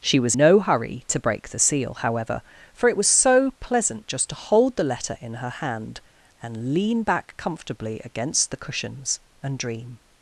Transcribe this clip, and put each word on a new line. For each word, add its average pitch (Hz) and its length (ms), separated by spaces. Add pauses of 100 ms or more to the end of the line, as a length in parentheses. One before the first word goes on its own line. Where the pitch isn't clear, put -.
She - 180
was 120 180
no 165 240
hurry 123 480
to - 100
break 107 300
the 110 100
seal, 135 400
however, 117 420 (320)
for - 160
it - 80
was 196 120
so 262 500
pleasant 226 480
just - 220
to 147 80
hold 247 400
the 180 80
letter 123 360
in 117 140
her 123 160
hand, 120 500 (400)
and 117 320
lean 214 300
back - 340
comfortably 110 680
against 120 460
the - 60
cushions, 127 640 (240)
and 135 160
dream. 120 400 (220)